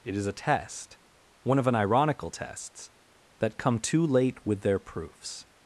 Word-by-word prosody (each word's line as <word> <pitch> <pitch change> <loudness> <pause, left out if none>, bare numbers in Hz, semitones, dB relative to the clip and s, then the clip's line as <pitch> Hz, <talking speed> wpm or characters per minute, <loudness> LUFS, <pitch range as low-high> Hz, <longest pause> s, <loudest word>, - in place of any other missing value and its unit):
It 95 - -6
is 100 - -2
a 100 - -2
test - - -3 0.4
one 130 +3 +3
of 130 -1 +2
an 125 - +4
ironical 110 - +2
tests 85 - -11 0.5
that 110 0 -1
come 125 -4 +1
too 160 +9 +2
late 130 -4 +2
with 105 -1 -1
their 100 -1 +2
proofs. - - -11
115 Hz, 170 wpm, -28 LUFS, 100-130 Hz, 0.5 s, an